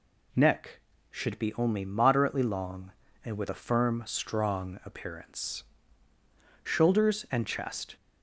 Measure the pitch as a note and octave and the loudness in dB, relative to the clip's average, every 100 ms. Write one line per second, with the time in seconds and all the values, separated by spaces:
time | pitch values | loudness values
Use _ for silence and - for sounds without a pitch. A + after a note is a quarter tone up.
0 | _ _ _ B2 D3 - - - _ _ | _ _ _ 4 4 4 -8 -20 _ _
1 | _ - A#2 G#2 G#2+ - A#2+ G#2 F#2+ G2+ | _ -6 -6 -2 -4 0 0 0 -2 2
2 | B2 C3+ C#3+ C#3 B2 F#2+ F#2 F#2+ F#2+ - | 4 4 2 2 0 0 -4 -8 -12 -18
3 | _ _ A#2 G#2 G2 F#2 - A#2+ A#2+ A#2 | _ _ -8 -4 -4 -4 0 2 2 -2
4 | A2+ - - A2 G#2+ F#2+ F#2 F#2 - - | -4 -8 -2 0 0 0 -4 -8 -12 -10
5 | F2+ E2 - - - - - _ _ _ | -10 -10 -14 -10 -10 -10 -14 _ _ _
6 | _ _ _ _ _ - - - D#3+ F#3+ | _ _ _ _ _ -14 -4 4 6 6
7 | G#3+ G#3 - A#2+ A2+ - - - - - | 2 0 -2 -2 -2 -4 -6 -10 -12 -16
8 | _ _ | _ _